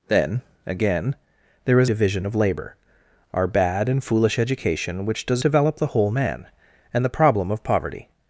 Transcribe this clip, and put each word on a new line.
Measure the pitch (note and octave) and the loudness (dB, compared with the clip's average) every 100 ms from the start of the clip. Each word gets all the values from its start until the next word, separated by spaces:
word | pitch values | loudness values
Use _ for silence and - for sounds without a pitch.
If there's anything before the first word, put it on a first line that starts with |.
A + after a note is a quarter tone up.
| _ | _
Then, | G2+ D2 A#2 _ _ | 0 2 -4 _ _
again, | - F#2 G#2+ F2 G2+ - _ _ _ _ | -10 -2 0 0 -2 -8 _ _ _ _
there | - B2+ | 2 4
is | |
division | B2 G#2+ G2+ F#2+ | 4 2 0 0
of | G2 | -4
labor; | A2 G#2 E2 - - _ _ _ _ _ | 0 0 -2 -8 -18 _ _ _ _ _
our | - F#2 | -4 0
bad | G2 F2+ F#2 A2+ | 2 0 0 -2
and | C3+ | -2
foolish | - A2 A2 - | 0 2 2 2
education | A#2 C3 G2 D#2 - F2+ | -2 -2 -2 -2 -6 -6
which | G2+ A2 - | -4 -6 -2
does | B2 | 0
develop | D3 D3 D3 D3+ | 2 2 2 -2
the | D3+ | -2
whole | A#2 G#2 | 0 0
man; | B2 A#2+ B1 - _ _ _ _ | 0 -2 -4 -14 _ _ _ _
and | A#2+ | -2
the | B2+ | -2
problem | - D#3 G#2+ F2+ | 4 4 4 -2
of | A2 | -4
poverty. | - G2+ D2 - - _ | 0 -2 -2 -10 -16 _